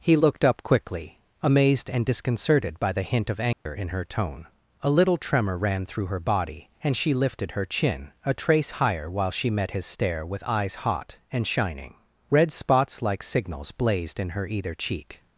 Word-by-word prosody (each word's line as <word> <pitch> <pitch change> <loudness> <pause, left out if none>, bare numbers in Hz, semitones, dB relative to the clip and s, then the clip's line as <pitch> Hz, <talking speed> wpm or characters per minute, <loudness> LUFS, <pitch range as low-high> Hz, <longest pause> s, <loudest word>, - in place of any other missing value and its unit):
He 165 -2 +7
looked 155 -2 +3
up - - +4
quickly, - - -1 0.2
amazed 140 -2 +5
and 125 -2 -1
disconcerted 120 - +2
by 95 - +1
the 95 0 -2
hint 115 0 -1
of - - -3
anger 120 +1 -2
in 95 -3 -6
her 95 +1 -4
tone. - - -5 0.3
A 140 - +1
little 175 +4 +5
tremor 105 - 0
ran 95 -2 -1
through 100 +1 -5
her 95 0 -4
body 85 -5 -2
and 140 -5 +2
she 150 +6 +2
lifted 130 -4 -1
her 100 -1 -3
chin 70 -4 -1
a 135 - +2
trace 155 0 +2
higher 90 - -1
while 95 0 -1
she 120 +6 -1
met 100 -2 -2
his 90 - -3
stare 80 -4 -1
with 95 +3 -7
eyes 100 -3 0
hot - - -4 0.2
and 120 -3 -1
shining. 80 - -1 0.4
Red 155 +2 +5
spots 130 -1 +3
like 100 -3 -1
signals 75 -6 -1
blazed 100 -8 -1
in 90 -3 -4
her 100 +1 -4
either 100 -5 -5
cheek. - - -5
105 Hz, 190 wpm, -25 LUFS, 95-135 Hz, 0.4 s, He